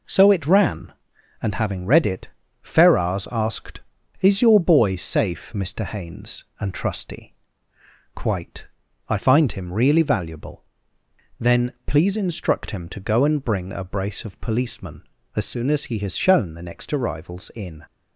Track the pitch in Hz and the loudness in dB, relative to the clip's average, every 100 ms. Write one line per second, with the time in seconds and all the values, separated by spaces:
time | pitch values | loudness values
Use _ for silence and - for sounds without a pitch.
0 | - - 202 185 143 190 156 80 - _ | 0 4 4 4 2 2 2 -2 -12 _
1 | _ _ _ _ 117 101 107 95 90 151 | _ _ _ _ -4 -2 -2 -2 2 2
2 | 110 92 - _ _ _ - - 180 113 | 2 -4 -10 _ _ _ -2 4 4 4
3 | 87 98 - 117 110 - - - - _ | 2 -2 -2 -2 0 -2 -4 -18 -20 _
4 | _ - 196 196 233 214 170 151 104 92 | _ 0 2 4 6 4 6 4 4 2
5 | - 151 104 85 - 104 90 - 101 - | 2 2 0 -4 -6 -6 -4 -4 -6 -6
6 | 85 82 - - _ _ 95 - 101 - | -8 -10 -6 -8 _ _ -6 -4 0 0
7 | - - - _ _ _ _ _ _ _ | 0 -6 -14 _ _ _ _ _ _ _
8 | _ - 113 104 - - - _ _ _ | _ -4 -2 -2 -6 -16 -20 _ _ _
9 | - 104 - 143 143 - 90 95 131 160 | -6 0 4 4 2 -2 -4 0 2 2
10 | 143 110 85 78 80 73 _ _ _ _ | 0 -2 -2 -10 -12 -16 _ _ _ _
11 | _ _ _ - 117 123 123 _ - 147 | _ _ _ -2 2 2 0 _ 0 2
12 | 190 208 185 - - 135 - 95 85 - | 2 0 0 0 0 -2 -4 -8 -8 -8
13 | 95 110 147 151 123 98 92 95 92 101 | -2 0 2 0 -2 -4 -4 -8 -6 -4
14 | 98 - 104 - - 113 127 - 82 78 | -2 -2 -4 -8 -4 0 0 0 -2 -14
15 | _ _ _ - - 120 123 147 - 110 | _ _ _ 0 0 0 0 0 0 -2
16 | 95 - - 185 90 80 87 - - 143 | 0 0 4 2 0 -8 -12 -6 -4 -2
17 | 110 78 80 87 - 117 92 78 - _ | -2 -6 -8 -6 -4 -4 -10 -12 -18 _
18 | _ | _